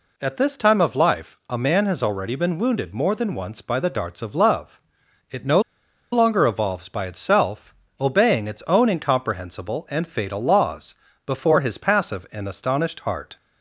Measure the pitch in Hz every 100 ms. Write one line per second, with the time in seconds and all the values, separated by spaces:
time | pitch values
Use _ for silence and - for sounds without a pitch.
0 | _ _ 135 - 285 - 214 214 160 127
1 | 165 85 - _ - 120 131 180 208 156
2 | 113 98 98 135 175 165 247 214 90 101
3 | 160 208 226 113 92 107 - 123 170 110
4 | 87 - 110 135 214 104 - _ _ _
5 | _ _ _ 127 131 160 - _ _ _
6 | _ 240 226 214 135 104 104 90 - 107
7 | 95 90 - 202 98 107 - _ _ _
8 | 135 151 233 131 104 107 - 190 240 170
9 | - 127 120 92 90 - 92 131 - 147
10 | 170 - 98 101 127 196 117 76 - -
11 | _ _ - 131 160 156 131 101 - 208
12 | - 95 - 110 98 - 127 135 160 -
13 | - 82 - - _ _